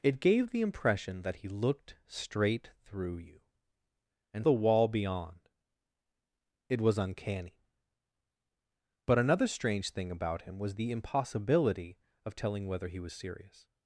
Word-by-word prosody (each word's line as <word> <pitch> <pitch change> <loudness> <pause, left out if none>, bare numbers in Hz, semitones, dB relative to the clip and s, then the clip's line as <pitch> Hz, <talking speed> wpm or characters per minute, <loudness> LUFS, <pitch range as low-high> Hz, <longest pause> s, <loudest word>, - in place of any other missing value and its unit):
It 140 -1 +4
gave 220 - +5
the 235 -1 -1
impression 105 - 0
that 95 0 -5
he 100 - -12
looked 120 +8 -2
straight 105 +2 -1
through 90 -4 -6
you 85 - -18 0.9
and 105 +6 -5
the 150 - +6
wall 110 -1 +6
beyond. 95 -5 -4 1.2
It 125 -3 0
was 110 -1 +4
uncanny. 95 -1 -5 1.5
But 125 - +6
another 160 - +5
strange 105 - -1
thing 90 -2 -6
about 85 -1 -4
him 95 +1 -13
was 100 -1 -4
the 115 +3 -3
impossibility 110 - +1 0.3
of 110 -1 -8
telling 100 -3 -4
whether 90 -1 -5
he 95 +1 -9
was 85 -1 -10
serious. 100 +2 -13
105 Hz, 140 wpm, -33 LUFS, 95-120 Hz, 1.5 s, the